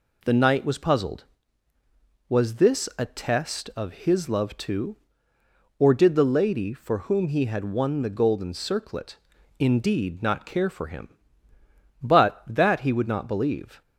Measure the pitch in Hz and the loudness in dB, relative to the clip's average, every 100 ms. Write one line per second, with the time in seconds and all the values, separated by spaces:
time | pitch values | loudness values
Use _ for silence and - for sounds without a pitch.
0 | _ _ - 120 131 135 - 135 165 135 | _ _ 0 4 4 2 -2 -4 0 0
1 | 98 - _ _ _ _ _ _ _ _ | -2 -10 _ _ _ _ _ _ _ _
2 | _ _ _ 123 113 117 202 269 - - | _ _ _ 0 0 4 4 4 -6 -8
3 | 123 - - 120 160 - - - 101 - | -8 -8 -2 -2 -2 -10 -10 -8 -8 -4
4 | - 185 147 104 107 - - 98 151 214 | -2 -2 0 -2 -2 -6 -6 -4 -6 -10
5 | _ _ _ _ _ _ _ _ 139 127 | _ _ _ _ _ _ _ _ 4 6
6 | 180 151 139 135 208 147 98 127 - 107 | 4 4 2 2 0 -2 -6 -8 -6 -6
7 | - 202 175 147 123 110 101 104 135 147 | -2 -2 0 0 -2 -2 -4 -2 -2 -2
8 | 117 101 113 107 92 87 - 202 - - | -4 0 2 2 -4 -8 -6 -6 -6 -12
9 | - - _ _ _ _ 131 123 196 196 | -12 -20 _ _ _ _ 2 2 2 0
10 | 92 90 107 104 - 180 190 - 78 76 | -4 -4 -2 -2 -4 -4 -4 -6 -10 -10
11 | 53 _ _ _ _ _ _ _ _ _ | -16 _ _ _ _ _ _ _ _ _
12 | 120 165 104 - - 117 190 196 135 117 | 4 4 4 0 -8 0 0 2 0 -2
13 | 117 107 117 101 143 85 - - _ | -2 -4 -4 -4 -2 -4 -10 -20 _